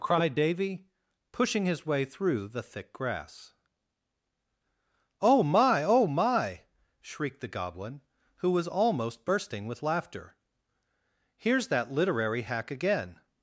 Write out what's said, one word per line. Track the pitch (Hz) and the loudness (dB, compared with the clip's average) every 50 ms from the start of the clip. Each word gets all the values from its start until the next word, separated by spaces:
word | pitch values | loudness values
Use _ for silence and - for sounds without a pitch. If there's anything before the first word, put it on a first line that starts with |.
cried | - - 175 165 170 160 123 | 2 2 2 2 2 2 2
Davy, | 147 151 160 175 170 196 196 190 185 - _ _ _ _ _ _ _ _ _ | 2 0 0 0 -2 -2 -4 -4 -8 -12 _ _ _ _ _ _ _ _ _
pushing | - - 247 - - 214 190 | -2 -2 -2 0 0 0 0
his | 180 170 139 - | 0 -2 -2 -2
way | 156 147 139 135 | -2 0 0 0
through | 135 - - 196 185 143 107 98 | -4 -6 -2 0 0 0 0 -4
the | 101 120 120 107 | -6 -8 -10 -10
thick | - - 107 - _ - | -8 -12 -14 -14 _ -10
grass. | - 131 123 107 80 73 - - - - - _ _ _ _ _ _ _ _ _ _ _ _ _ _ _ _ _ _ _ _ _ _ _ _ _ _ _ _ _ _ _ _ _ _ | -6 -4 -4 -4 -6 -8 -12 -18 -20 -20 -20 _ _ _ _ _ _ _ _ _ _ _ _ _ _ _ _ _ _ _ _ _ _ _ _ _ _ _ _ _ _ _ _ _ _
"Oh, | 190 226 269 262 180 | 4 6 6 6 4
my! | 147 151 208 254 269 220 143 147 | 4 6 6 6 6 4 2 4
oh, | 180 226 262 233 | 4 4 4 4
my!" | 160 139 156 202 247 254 214 127 101 90 - _ _ _ _ _ _ _ _ | 4 2 0 0 2 2 0 0 -2 -6 -10 _ _ _ _ _ _ _ _
shrieked | _ - - - 151 135 - _ | _ -18 -8 -6 -6 -6 -4 _
the | - 104 - | -12 -8 -6
Goblin, | 101 90 90 82 90 98 113 139 143 _ _ _ _ _ _ _ | -6 -6 -6 -6 -8 -10 -10 -10 -12 _ _ _ _ _ _ _
who | _ - 180 | _ 0 2
was | 180 175 165 | 2 2 0
almost | 170 - 185 214 240 196 127 113 117 - - _ | -2 0 2 2 2 2 0 -2 -4 -6 -6 _
bursting | - 190 208 - - - 104 101 | -2 -2 -2 -2 -6 -8 -8 -8
with | 113 120 - 147 | -8 -8 -4 -4
laughter. | 151 165 175 - - - 92 80 - _ _ _ _ _ _ _ _ _ _ _ _ _ _ _ _ _ _ _ _ _ | -2 -2 -2 -4 -8 -14 -14 -14 -14 _ _ _ _ _ _ _ _ _ _ _ _ _ _ _ _ _ _ _ _ _
"Here's | _ - 220 254 262 226 | _ 0 0 2 2 2
that | - 151 127 117 - | 0 0 0 0 0
literary | 135 143 175 196 151 113 110 110 113 120 110 | 0 0 2 2 2 0 0 0 -2 -4 -4
hack | - 123 113 110 - | -4 -4 -6 -4 -6
again!" | 143 127 170 190 208 151 95 90 87 _ _ _ _ _ | -8 -4 0 0 0 0 -4 -8 -14 _ _ _ _ _